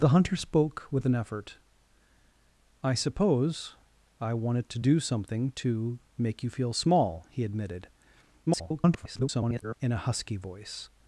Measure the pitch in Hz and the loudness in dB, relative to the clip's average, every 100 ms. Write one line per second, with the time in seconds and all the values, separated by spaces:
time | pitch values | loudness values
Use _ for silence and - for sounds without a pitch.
0 | 151 165 180 180 - 160 151 - - 139 | 8 6 4 -2 0 2 2 -4 -4 0
1 | 131 123 107 107 - - _ _ _ _ | 2 0 -2 -8 -12 -20 _ _ _ _
2 | _ _ _ _ _ _ _ _ 131 123 | _ _ _ _ _ _ _ _ -2 0
3 | 143 - 202 127 147 160 - - _ _ | -2 2 2 4 2 -2 -12 -18 _ _
4 | _ _ 113 117 117 120 117 117 127 160 | _ _ -4 -2 0 -2 -2 0 4 4
5 | - 117 98 113 131 - 123 113 117 120 | 2 -4 -2 -2 -4 -2 -2 -2 -4 -6
6 | _ - 117 110 120 - 123 113 165 175 | _ -4 -2 -2 -6 -4 -4 0 4 4
7 | 107 82 - - 110 107 101 90 - _ | 4 -2 -10 -6 -4 -4 -6 -10 -14 _
8 | _ _ _ _ - - - 160 175 165 | _ _ _ _ -2 -2 -4 2 2 2
9 | - - 131 123 117 117 107 113 123 120 | -8 -4 -2 0 0 -2 -6 -4 -2 0
10 | - 113 - 104 95 92 110 - - _ | -2 -4 -6 -8 -8 -14 -14 -14 -16 _